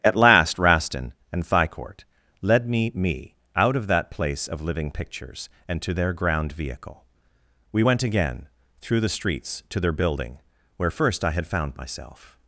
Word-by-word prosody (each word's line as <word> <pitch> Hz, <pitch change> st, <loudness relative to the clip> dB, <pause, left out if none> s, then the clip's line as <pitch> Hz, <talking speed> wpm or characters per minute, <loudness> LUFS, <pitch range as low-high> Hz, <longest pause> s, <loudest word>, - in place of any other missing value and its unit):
"At -, -, +5 dB
last 110 Hz, -9 st, +8 dB
Rastin 80 Hz, -8 st, +3 dB, 0.2 s
and 90 Hz, -, -3 dB
Thicourt 85 Hz, -1 st, -1 dB, 0.4 s
led 115 Hz, +5 st, +4 dB
me 115 Hz, -1 st, 0 dB
me 90 Hz, -3 st, -3 dB, 0.2 s
out 125 Hz, +3 st, +4 dB
of 130 Hz, -6 st, -2 dB
that 85 Hz, -4 st, +2 dB
place 70 Hz, 0 st, -4 dB
of 80 Hz, -2 st, -8 dB
living 80 Hz, -1 st, -4 dB
pictures 65 Hz, -2 st, -10 dB, 0.2 s
and 85 Hz, -2 st, -4 dB
to 90 Hz, -, -3 dB
their 90 Hz, +1 st, 0 dB
ground 80 Hz, -4 st, -1 dB
vehicle. 75 Hz, -6 st, -10 dB, 0.7 s
We 110 Hz, -, +2 dB
went 125 Hz, +1 st, +4 dB
again 95 Hz, -, -1 dB, 0.3 s
through 115 Hz, -1 st, 0 dB
the 110 Hz, -, 0 dB
streets 75 Hz, -, -4 dB
to -, -, -3 dB
their 85 Hz, -2 st, +1 dB
building, 75 Hz, -6 st, -3 dB, 0.4 s
where -, -, -1 dB
first -, -, 0 dB
I 80 Hz, -, +1 dB
had 85 Hz, 0 st, -4 dB
found 75 Hz, -8 st, -4 dB
myself. -, -, -13 dB
85 Hz, 170 wpm, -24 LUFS, 75-105 Hz, 0.7 s, last